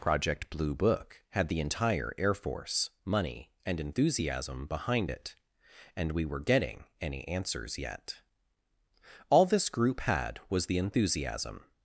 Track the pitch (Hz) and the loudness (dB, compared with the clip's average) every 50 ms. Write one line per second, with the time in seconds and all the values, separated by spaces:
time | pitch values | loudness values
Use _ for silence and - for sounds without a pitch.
0 | - 85 76 76 - 82 73 - - _ - 78 80 73 71 - 95 110 107 - | 4 2 2 4 2 0 0 -2 -6 _ -4 -2 -2 -2 0 2 2 2 2 2
1 | - - - - _ _ - 101 90 76 82 80 73 76 - - 113 117 104 73 | -2 -16 -20 -20 _ _ -2 -2 0 0 0 0 0 -2 -2 0 0 0 0 0
2 | 58 57 - - 90 101 98 - - - 64 - - - - - - - _ _ | -2 -6 -4 0 2 2 2 0 -2 -6 -6 -6 -8 -4 -2 -2 -2 -4 _ _
3 | _ 95 95 107 90 69 60 - - _ _ _ _ - 90 80 73 73 73 - | _ 0 0 0 0 -2 -6 -8 -14 _ _ _ _ -4 -2 -2 -2 -2 2 2
4 | 143 165 - - 85 71 65 65 64 - 65 64 69 - 78 76 - - 123 120 | 2 2 2 0 -2 -2 -2 -4 -4 -6 -6 -8 -4 -4 -6 -4 -2 0 0 0
5 | 98 76 64 - _ - - _ _ _ _ _ _ - - - - - _ 92 | 0 -2 -4 -6 _ -16 -16 _ _ _ _ _ _ -20 -20 -20 -20 -14 _ -2
6 | 85 80 78 85 80 73 71 69 71 - 123 135 87 58 52 - - _ _ _ | -2 0 2 0 0 0 -2 -2 2 2 4 4 2 0 -6 -12 -18 _ _ _
7 | - 76 69 67 60 - 87 92 95 - - 64 55 52 - - 67 58 50 - | -6 -6 -4 -6 -6 -4 -4 -4 -2 -4 -4 -6 -6 -8 -8 -8 -6 -8 -8 -10
8 | _ - - - _ _ _ _ _ _ _ _ _ _ _ _ _ _ _ _ | _ -14 -16 -16 _ _ _ _ _ _ _ _ _ _ _ _ _ _ _ _
9 | _ - - - - _ 143 156 185 180 220 202 - - - 120 117 127 131 - | _ -20 -20 -20 0 _ 6 6 8 6 4 2 2 -2 0 2 2 2 2 0
10 | - 123 98 71 60 57 - - - - 98 92 - - 92 90 90 98 - 123 | 0 0 0 0 -2 -4 -8 -12 -6 -2 0 0 0 2 0 0 0 2 2 2
11 | 107 85 - 78 69 60 55 53 - 55 52 50 - _ _ _ | 2 2 0 -2 -2 -4 -6 -6 -6 -8 -10 -12 -16 _ _ _